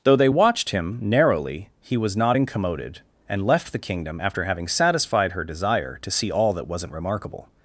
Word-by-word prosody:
Though 135 +1 +8
they 135 -1 +5
watched 225 - +4
him 100 +3 -3
narrowly, 100 - +2
he 125 - -3
was 110 -3 -2
not 120 +3 +3
incommoded, 105 - -3 0.3
and 100 0 -3
left 165 +7 +2
the - - -5
kingdom 85 -3 -7
after 95 0 -2
having 85 -2 -4
satisfied 165 - +2
her 90 -3 -5
desire 80 0 -2
to - - -9
see - - +1
all 110 -1 +2
that 85 - -8
wasn't 85 -1 -7
remarkable. 95 +6 -7
100 Hz, 190 wpm, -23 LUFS, 85-125 Hz, 0.3 s, Though